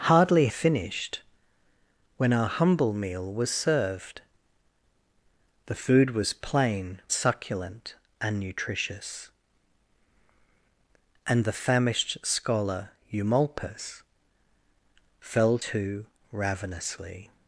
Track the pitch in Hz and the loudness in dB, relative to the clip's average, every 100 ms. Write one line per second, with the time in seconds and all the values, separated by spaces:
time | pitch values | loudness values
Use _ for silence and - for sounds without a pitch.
0 | - 165 180 170 127 - 165 139 85 - | 8 6 8 6 4 2 0 0 -4 -8
1 | - - _ _ _ _ _ _ _ _ | -10 -12 _ _ _ _ _ _ _ _
2 | _ _ 127 120 110 - 170 170 123 104 | _ _ 2 4 2 2 2 4 2 0
3 | 98 90 92 107 120 - - 151 95 92 | -4 -6 -6 -4 -4 -2 0 0 0 -6
4 | - - _ _ _ _ _ _ _ _ | -12 -20 _ _ _ _ _ _ _ _
5 | _ _ _ _ _ _ - 113 - 131 | _ _ _ _ _ _ -8 -6 4 6
6 | 135 113 98 - - 143 127 101 92 95 | 6 2 -4 -6 -2 0 0 -2 -6 -12
7 | - - 127 - - 98 90 110 - - | -8 0 0 -2 -6 -6 -8 -12 -18 -20
8 | _ _ 110 104 95 - - 101 - 101 | _ _ -4 -2 -4 -6 -6 -6 -6 -10
9 | - - - _ _ _ _ _ _ _ | -12 -14 -18 _ _ _ _ _ _ _
10 | _ _ _ _ _ _ _ _ _ _ | _ _ _ _ _ _ _ _ _ _
11 | _ _ - 120 107 - - 127 123 113 | _ _ 0 2 2 -2 2 2 2 0
12 | - - - - - 110 101 95 101 _ | -4 -6 -4 -4 0 0 0 -4 -8 _
13 | _ 107 101 123 147 - - - - - | _ -2 2 2 2 -2 -8 -10 -14 -16
14 | _ _ _ _ _ _ _ _ _ _ | _ _ _ _ _ _ _ _ _ _
15 | _ _ - 117 113 120 - 107 98 101 | _ _ -4 2 4 2 -2 -4 -4 -6
16 | 107 _ _ 104 98 95 98 87 - - | -12 _ _ -4 -4 -4 -8 -8 -10 -10
17 | 90 92 104 _ | -14 -16 -20 _